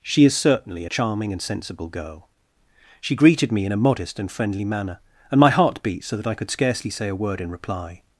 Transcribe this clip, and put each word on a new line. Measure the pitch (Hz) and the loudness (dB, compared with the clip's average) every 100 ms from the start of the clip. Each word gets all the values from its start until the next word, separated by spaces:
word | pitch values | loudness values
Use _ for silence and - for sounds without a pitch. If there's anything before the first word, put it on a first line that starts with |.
She | - - | 0 6
is | 139 | 6
certainly | - 156 131 - 87 | 6 2 2 -2 -10
a | |
charming | 85 - 113 104 104 | -6 -2 -2 -2 -4
and | 92 | -6
sensible | - 104 - 90 82 | -6 -8 -8 -10 -10
girl. | 85 80 80 _ _ _ _ _ _ _ _ | -10 -10 -14 _ _ _ _ _ _ _ _
She | - 127 | -6 6
greeted | 151 160 135 | 6 6 0
me | 110 98 | 0 0
in | |
a | 104 | 2
modest | 131 123 110 - | 2 2 -4 -6
and | 98 | -8
friendly | - 107 98 101 | -4 -4 -2 -4
manner, | 107 98 90 _ _ _ | -4 -6 -10 _ _ _
and | 139 | 4
my | 143 | 6
heart | 139 165 - | 6 2 0
beat | 110 90 | -6 -6
so | - 107 | -8 -6
that | 113 | -6
I | |
could | 104 104 | -6 -8
scarcely | - 127 117 110 | -2 0 0 -6
say | - 104 | -6 -6
a | 95 | -4
word | 104 92 | -4 -4
in | 87 | -8
reply. | 90 - 92 85 90 _ | -8 -8 -8 -10 -16 _